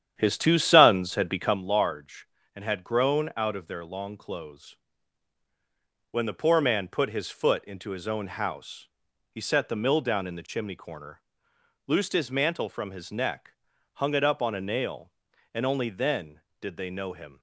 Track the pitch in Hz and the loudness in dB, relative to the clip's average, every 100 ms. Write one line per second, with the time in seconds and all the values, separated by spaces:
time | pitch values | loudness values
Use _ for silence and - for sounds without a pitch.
0 | _ - 104 - 160 165 - 165 135 95 | _ 0 0 2 2 4 8 10 12 8
1 | 90 - 90 - - 101 92 104 92 76 | 0 -2 -2 -2 0 -2 2 2 2 -2
2 | 71 - - _ _ 101 107 104 90 117 | -12 -20 -20 _ _ -10 -6 -6 0 2
3 | 135 147 156 - 110 101 82 87 82 95 | 2 2 -2 -4 -4 -4 -8 -10 -8 -8
4 | 101 104 - 90 78 71 - - _ _ | -8 -10 -8 -8 -8 -16 -20 -20 _ _
5 | _ _ _ _ _ _ _ _ _ _ | _ _ _ _ _ _ _ _ _ _
6 | _ 120 113 95 156 165 139 107 92 - | _ -4 -2 0 4 4 4 0 -2 -2
7 | 135 107 - - 151 98 - 95 107 95 | -2 -2 -8 -2 0 0 -4 -12 -8 -6
8 | 98 107 98 92 101 71 - - - _ | -4 -4 -6 -4 -6 -6 -14 -18 -20 _
9 | _ _ _ 113 - 151 - 107 120 156 | _ _ _ -12 0 0 0 -2 2 0
10 | 123 104 92 87 - 117 107 90 - 78 | 0 -2 -2 -8 -8 -8 -6 -10 -12 -14
11 | 73 76 _ _ _ _ _ _ - 165 | -14 -18 _ _ _ _ _ _ -2 0
12 | 196 180 131 131 151 170 107 - 104 95 | 2 -2 0 0 0 -2 -6 -4 -8 -8
13 | 85 107 123 71 - _ _ _ _ - | -8 -4 -4 -4 -16 _ _ _ _ -4
14 | 143 143 147 147 117 101 95 120 117 69 | -2 2 2 2 -2 -2 -4 -4 -4 -8
15 | 85 _ _ _ _ 113 131 139 120 95 | -16 _ _ _ _ -4 0 0 -2 -2
16 | 135 127 80 76 _ _ 101 85 92 92 | -2 -2 -6 -18 _ _ -10 -6 -8 -6
17 | 95 87 76 67 | -8 -8 -14 -16